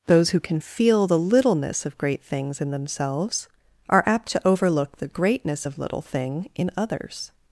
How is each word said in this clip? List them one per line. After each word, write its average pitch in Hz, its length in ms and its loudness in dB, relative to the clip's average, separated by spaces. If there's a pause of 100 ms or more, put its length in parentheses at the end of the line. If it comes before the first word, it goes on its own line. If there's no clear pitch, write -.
Those 170 240 6
who 175 80 2
can 160 200 -2
feel 214 500 2
the 170 120 4
littleness 190 640 2
of 143 120 -8
great 139 260 -2
things 139 380 -6
in 143 80 -4
themselves 143 760 -6 (400)
are 190 180 4
apt 226 240 0
to - 180 0
overlook 175 500 2
the 143 100 -8
greatness 165 600 -2
of 143 120 -8
little - 240 -6
thing 135 540 -6
in 180 220 -2
others. - 540 -8 (200)